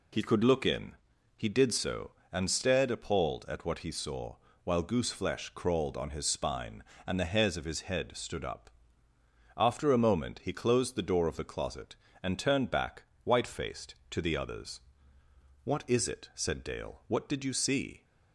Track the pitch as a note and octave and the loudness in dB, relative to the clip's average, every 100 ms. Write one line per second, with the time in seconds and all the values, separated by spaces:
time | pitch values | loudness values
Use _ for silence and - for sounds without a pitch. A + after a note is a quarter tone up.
0 | _ A2 - A2 A#2+ B2+ F2+ A#1+ G1+ - | _ -2 4 6 6 6 4 0 -4 -16
1 | _ _ _ _ A2 A2+ C3 - C2+ A1+ | _ _ _ _ 0 4 4 2 -2 -4
2 | G#1 _ _ F#2 F#2 - C3 C3 C3 A2 | -8 _ _ -2 0 0 4 4 2 -2
3 | - G2+ D#2+ B1 - D#2 E2+ D#2 E2+ - | 0 2 2 -2 -8 -6 -4 -4 -6 -6
4 | D2+ C2 A#1+ A1 _ _ - F2 E2 A#2+ | -8 -6 -8 -12 _ _ 0 0 2 0
5 | A2+ - F2+ C2+ - - F2 E2+ D2 B1+ | 0 -2 -2 -2 -8 -4 0 0 0 -4
6 | C#2+ D2+ C#2+ - D#2+ B1+ A#1 G#1+ - - | -6 -4 -4 -2 -2 -4 -8 -14 -20 -16
7 | - F#2 E2+ A2 A2 E2 D2+ D#2 - F2+ | -4 -2 2 2 2 0 -6 -8 -4 -4
8 | B1+ - - E2 C2+ - - _ _ _ | -4 -10 -8 -6 -6 -8 -14 _ _ _
9 | _ _ _ _ _ - A2+ - D3 B2 | _ _ _ _ _ 2 2 2 4 6
10 | A2+ F#2 B1+ - - E2+ A2+ B2 B2+ - | 6 4 0 -6 -8 -2 2 4 2 -4
11 | F2+ F2+ E2 D2+ D#2 - C2 - - - | 2 2 2 -2 -8 -4 -6 -6 -16 -20
12 | _ - F#2 F2+ - C#3 B2 C#2+ B1 - | _ -8 -4 -2 2 2 2 0 -2 -8
13 | _ _ - B2 A#2+ - A#1 - - - | _ _ 2 2 2 -6 -8 -8 -16 -18
14 | _ - E2+ D2 B1 A1+ - - - _ | _ -2 0 0 -2 -8 -12 -16 -18 _
15 | - - _ - - - - D3 - B2 | -20 -20 _ -20 -20 -12 -4 -4 2 0
16 | D#2 - - - - C#2+ C2+ A1+ A1 G#1 | 0 -6 -12 -6 -4 -4 -6 -8 -10 -14
17 | _ A#2+ - C#3 C3+ B2 - C3+ C#2+ - | _ -2 0 -4 -2 -2 0 0 -2 -12
18 | _ _ _ | _ _ _